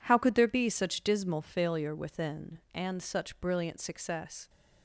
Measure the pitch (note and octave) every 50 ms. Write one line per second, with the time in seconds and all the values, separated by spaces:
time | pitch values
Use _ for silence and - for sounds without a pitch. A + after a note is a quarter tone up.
0 | - - A#3+ A#3+ - C4 G#3 A#3+ A#3 A3+ - B3+ B3 A3+ - - G3 F3 - -
1 | _ - G#3 G#3 G3 F3+ E3 D#3 D3+ - - F3+ F3 E3+ E3 D#3+ D3+ D3 D#3 D#3
2 | D3+ D3 - - E3 D3+ D3+ D#3 D3+ E3+ E3 E3 _ _ - E3 F3+ F#3+ F#3 F3+
3 | - - - F#3 D#3+ - - _ - F3+ F3+ F3 E3+ E3 - - - - D#3+ -
4 | - - F3 D#3+ D#3+ - - - - _ _ _ _ _ _ _